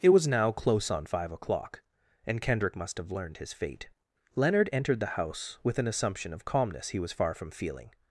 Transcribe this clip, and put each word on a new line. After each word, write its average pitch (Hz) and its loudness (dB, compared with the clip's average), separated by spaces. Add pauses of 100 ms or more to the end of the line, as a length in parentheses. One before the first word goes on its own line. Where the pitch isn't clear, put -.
It 180 10
was 180 8
now 113 4
close 107 2
on 78 -2
five 85 -4
o'clock, - -4 (460)
and 113 -2
Kendrick 104 0
must 85 -8
have 87 -10
learned 90 -8
his - -12
fate. - -8 (460)
Leonard 185 4
entered 135 0
the - -4
house - -6
with 120 2
an 120 0
assumption 98 -2
of - -14
calmness 117 -2
he 104 -4
was 87 -4
far 82 0
from 80 -10
feeling. 67 -8 (220)